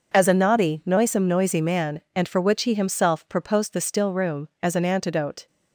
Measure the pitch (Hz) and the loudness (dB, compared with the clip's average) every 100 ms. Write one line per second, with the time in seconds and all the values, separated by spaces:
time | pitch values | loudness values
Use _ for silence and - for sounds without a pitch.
0 | _ 196 185 185 190 233 170 156 - 185 | _ 2 4 4 4 4 2 0 0 2
1 | 233 208 185 175 190 165 160 180 156 151 | 2 0 0 2 0 0 0 -2 -4 -6
2 | _ 185 180 185 185 214 240 214 190 - | _ -4 -2 0 0 0 0 -2 -2 0
3 | 180 156 _ 180 - 214 214 180 - - | 0 0 _ -8 -2 -2 -2 -6 -4 -2
4 | 202 185 180 147 156 _ 175 175 180 190 | -2 -2 -4 -4 -10 _ -4 -2 0 -2
5 | 185 165 147 - - _ _ | -2 -4 -4 -8 -20 _ _